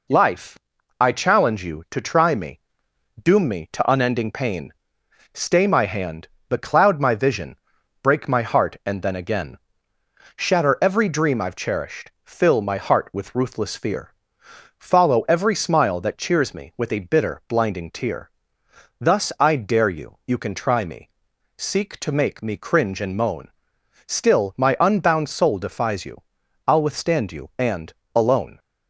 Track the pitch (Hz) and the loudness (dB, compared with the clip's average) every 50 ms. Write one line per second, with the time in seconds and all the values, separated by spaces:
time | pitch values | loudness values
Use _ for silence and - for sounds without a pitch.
0 | _ _ 131 180 202 127 90 - - - - _ _ _ _ _ _ _ _ _ | _ _ 4 4 4 4 0 -4 -14 -20 -20 _ _ _ _ _ _ _ _ _
1 | 123 127 127 - - 180 202 220 165 120 110 95 90 87 78 78 85 _ - 135 | 0 2 2 0 0 2 4 4 4 2 0 -2 -6 -8 -10 -10 -12 _ -8 -8
2 | - - - 165 165 170 147 107 85 71 - _ _ _ _ _ _ _ _ _ | -6 0 2 2 2 2 0 -2 -4 -8 -12 _ _ _ _ _ _ _ _ _
3 | _ _ _ - _ 165 190 214 185 123 101 85 80 _ - - - - 135 135 | _ _ _ -2 _ 4 4 4 4 0 -2 -6 -8 _ -4 -2 2 2 2 2
4 | 127 123 123 120 110 110 - - 131 117 98 85 69 - _ _ _ _ _ _ | 2 0 0 -2 -2 -4 -4 -4 -4 -4 -4 -6 -8 -12 _ _ _ _ _ _
5 | _ _ _ _ _ _ _ - - - - 175 196 208 175 131 110 95 110 104 | _ _ _ _ _ _ _ -10 -2 2 4 4 4 4 2 2 0 0 -2 -6
6 | 92 85 80 80 - _ _ _ _ _ 127 113 - - - 156 190 208 185 139 | -6 -6 -8 -12 -16 _ _ _ _ _ -6 -6 -4 2 4 4 6 4 4 2
7 | 143 127 117 104 127 139 113 92 80 67 - _ _ _ _ _ _ _ _ _ | 0 0 0 2 0 0 0 -2 -8 -12 -14 _ _ _ _ _ _ _ _ _
8 | - 131 147 147 - - 131 120 113 - - 131 101 82 - - _ 101 101 95 | 2 2 2 2 0 -2 -2 -2 -2 0 0 0 0 0 -4 -8 _ -6 -6 -4
9 | 87 98 95 92 87 107 110 98 82 67 - _ _ _ _ _ _ _ _ _ | -4 -4 -4 -4 -6 -4 -4 -4 -4 -8 -14 _ _ _ _ _ _ _ _ _
10 | _ _ _ _ _ - _ - - - 190 175 151 143 - - 175 190 185 220 | _ _ _ _ _ -20 _ -8 -2 0 2 2 4 2 2 2 2 0 2 2
11 | 226 190 139 147 160 156 131 113 92 92 92 - - 117 101 85 69 - - - | 0 0 0 0 0 0 0 0 -2 -4 -6 -6 -4 -4 -4 -4 -4 -8 -12 -18
12 | - - _ _ _ - - - 180 170 143 113 101 101 98 98 - - 139 110 | -18 -20 _ _ _ -20 -2 2 4 4 4 4 0 -2 -4 -4 2 2 2 2
13 | - - - 98 92 - - 123 127 120 - - 104 - - - - 107 - - | 2 -2 -8 -10 -10 -4 -2 -2 -2 -2 -2 -6 -6 -6 -6 -8 -6 -6 -6 -6
14 | - _ _ _ _ _ _ _ _ - - - - _ _ _ - - - 180 | -8 _ _ _ _ _ _ _ _ -20 -20 -20 -20 _ _ _ -2 2 4 6
15 | 180 156 127 113 - - 165 170 190 220 196 - - - 170 156 131 104 90 90 | 6 6 4 2 4 2 0 2 2 -2 -2 -2 -2 0 2 2 2 2 0 -2
16 | 92 107 - - - - 175 165 135 - - 80 69 - _ - 117 - 113 104 | -4 -6 -6 -6 -4 0 0 0 0 -2 -6 -14 -16 -16 _ -8 -6 -4 -4 -6
17 | 90 - 156 156 113 87 71 - _ _ 117 113 113 110 92 90 85 80 - - | -4 0 0 0 0 0 -6 -8 _ _ 0 0 0 0 -2 -6 -10 -10 -10 -6
18 | 135 117 87 - - _ _ _ _ _ _ _ _ _ _ - _ _ _ _ | -6 -6 -6 -6 -10 _ _ _ _ _ _ _ _ _ _ -20 _ _ _ _
19 | 120 127 190 208 - - - _ 147 156 160 135 104 90 117 110 113 101 87 76 | 0 0 2 2 -2 -8 -2 _ 2 2 2 0 -2 0 2 2 2 2 0 -4
20 | 64 52 - _ _ - 123 117 - 110 95 - - 131 123 117 101 85 65 55 | -12 -14 -18 _ _ -4 -4 -4 -4 -8 -8 -4 -2 0 0 0 -2 -4 -10 -14
21 | - _ _ _ _ _ _ _ _ _ _ - - - - 196 208 - - _ | -16 _ _ _ _ _ _ _ _ _ _ -12 -10 -4 -4 -4 -4 -4 -10 _
22 | - 160 139 147 139 101 - - - 110 104 - - - - 165 123 98 95 90 | -6 -4 -2 0 -2 -2 -4 -6 -8 -6 -6 -8 -4 0 0 2 2 0 -4 -6
23 | 104 95 92 101 117 107 87 71 - - _ _ _ _ _ _ _ _ _ _ | -6 -4 -2 -2 -2 -2 -2 -6 -12 -18 _ _ _ _ _ _ _ _ _ _
24 | _ - - - - 233 202 123 101 95 - - 131 135 131 - 170 190 214 196 | _ -10 -10 0 2 4 4 4 2 -2 -2 0 2 2 4 4 2 2 2 2
25 | 143 175 160 160 151 - - - 185 156 110 95 95 98 - - 120 113 104 92 | 2 0 0 0 -4 -6 -2 0 0 0 2 -2 -6 -8 -4 -2 -2 -2 -2 -4
26 | - 69 57 - _ _ _ _ _ _ _ _ _ - 147 160 151 147 - - | -8 -12 -16 -16 _ _ _ _ _ _ _ _ _ 2 2 2 2 0 -4 -4
27 | - 170 170 151 110 90 85 73 67 - _ - 127 120 101 85 82 - - _ | -2 -2 0 0 -2 -4 -8 -12 -14 -12 _ -4 -2 -2 -2 -4 -8 -14 -18 _
28 | _ _ _ 117 110 117 135 120 80 60 - _ _ _ _ _ _ | _ _ _ 2 4 4 2 0 0 -6 -14 _ _ _ _ _ _